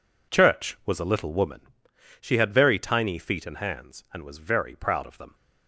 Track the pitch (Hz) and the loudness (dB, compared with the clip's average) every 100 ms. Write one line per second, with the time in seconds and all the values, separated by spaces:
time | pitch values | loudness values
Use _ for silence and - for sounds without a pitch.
0 | _ _ _ - 180 - - - - 92 | _ _ _ 6 6 4 -8 -8 -4 -4
1 | 87 107 80 85 87 64 _ _ _ _ | 0 -2 -2 -2 -2 -4 _ _ _ _
2 | - - - 117 107 101 143 98 - 117 | -20 -20 -2 0 4 6 4 4 0 0
3 | 110 85 - 90 - 73 101 67 64 - | 0 -4 -4 -6 -6 -8 -8 -8 -14 -20
4 | _ 85 71 76 78 113 62 69 - 82 | _ -14 -14 -16 -2 -2 -2 -6 -4 -4
5 | 62 - 60 _ _ _ | -6 -16 -20 _ _ _